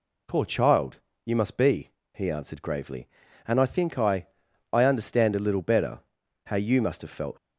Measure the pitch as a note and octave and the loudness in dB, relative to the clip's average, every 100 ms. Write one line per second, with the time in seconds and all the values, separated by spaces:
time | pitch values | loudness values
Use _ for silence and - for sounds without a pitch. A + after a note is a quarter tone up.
0 | _ _ - E3+ A2+ - B2+ A#2 C2+ - | _ _ -4 -2 -2 2 4 4 2 -10
1 | _ _ - A#2 G#2 - C#3 F2+ - _ | _ _ -2 0 0 2 2 2 -6 _
2 | _ - F#2+ D2+ D2 D#2 - D2 C#2 B1+ | _ -6 -4 -4 -8 -10 -6 -6 -6 -12
3 | - _ _ _ - A#2+ C3+ - F3 - | -14 _ _ _ -2 0 2 0 -4 0
4 | G#2+ F#2+ - _ _ _ _ A#2 C3 B2+ | 0 0 -6 _ _ _ _ 2 4 2
5 | - A#2+ A2 G2+ G#2 G2 F2 A2+ C#2+ A1+ | -2 2 2 2 0 -2 2 0 0 -8
6 | _ _ _ _ - G2+ G#2 B2+ G#2 - | _ _ _ _ -4 -4 0 0 0 -4
7 | D#2+ - D2 - _ | -12 -8 -8 -8 _